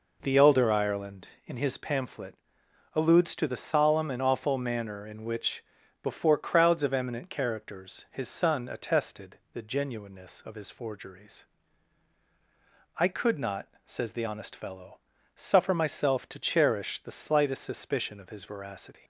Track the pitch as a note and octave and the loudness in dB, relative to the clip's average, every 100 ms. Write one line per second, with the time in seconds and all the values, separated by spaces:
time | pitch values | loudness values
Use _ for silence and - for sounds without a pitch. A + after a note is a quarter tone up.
0 | _ _ C#3+ C3+ D3 C3 A#2 G#2+ G#2 G2+ | _ _ 2 8 8 8 4 4 2 -2
1 | G2+ G2 - - - B2+ C3+ - - C#3 | -6 -12 -20 -20 -12 -4 -4 -4 -4 -4
2 | B2+ - F#2+ - _ _ _ _ _ D#3 | -4 -10 -14 -14 _ _ _ _ _ 0
3 | D#3+ E3+ E3+ - C#3 B2 - D3+ D3+ D#3 | 6 6 6 -2 -2 -2 0 4 4 4
4 | D#3 B2 C3 C3 D3 C3 B2 A#2+ A2+ G2+ | 0 0 2 2 0 -2 0 -2 -4 -8
5 | G#2 A2 A2 A#2 - - _ _ _ _ | -10 -8 -4 -2 -4 -6 _ _ _ _
6 | C3+ - D#3+ D3+ - E3+ E3+ E3 C#3 C3 | -8 0 2 2 4 4 6 4 0 0
7 | B2+ A#2+ - - B2+ A2 - G2 F#2+ - | -2 -6 -8 -4 -2 -4 -8 -14 -14 -16
8 | - - B2 - E3+ C#3+ B2 B2 - D#3+ | -12 -8 -4 0 0 0 -4 -10 0 0
9 | - - F#2+ - _ A#2+ A2 C3+ C#3+ A2+ | 0 -8 -16 -20 _ -12 -4 -4 -2 -6
10 | G2+ F#2+ F#2 - A#2 G#2+ G2+ - A#2 G#2 | -10 -16 -14 -12 -12 -10 -12 -8 -10 -8
11 | G2 F#2 G#2+ - _ _ _ _ _ _ | -12 -16 -18 -18 _ _ _ _ _ _
12 | _ _ _ _ _ _ _ _ _ - | _ _ _ _ _ _ _ _ _ 0
13 | F#3 - A#3+ E3+ A2+ G2 - _ - - | 0 2 0 0 -2 -4 -10 _ -10 -6
14 | A#2 A#2+ A2+ G#2+ - - G2+ F#2+ F#2 - | -4 -2 -4 -4 -8 -10 -12 -12 -16 -20
15 | _ _ _ - - F#3 - E3+ D#3 - | _ _ _ -8 2 4 4 0 0 0
16 | C#3+ C3 - B2 - E3+ C#3+ G#2+ - - | 0 0 -4 -6 0 4 4 2 -4 -10
17 | - - - D3+ C#3+ C3 - A#2 - C3 | -8 -8 0 2 2 0 -2 -4 -2 -2
18 | - G2+ F#2 G#2 F#2 G2+ G2 G2+ - - | -2 -10 -12 -12 -10 -10 -8 -8 -10 -12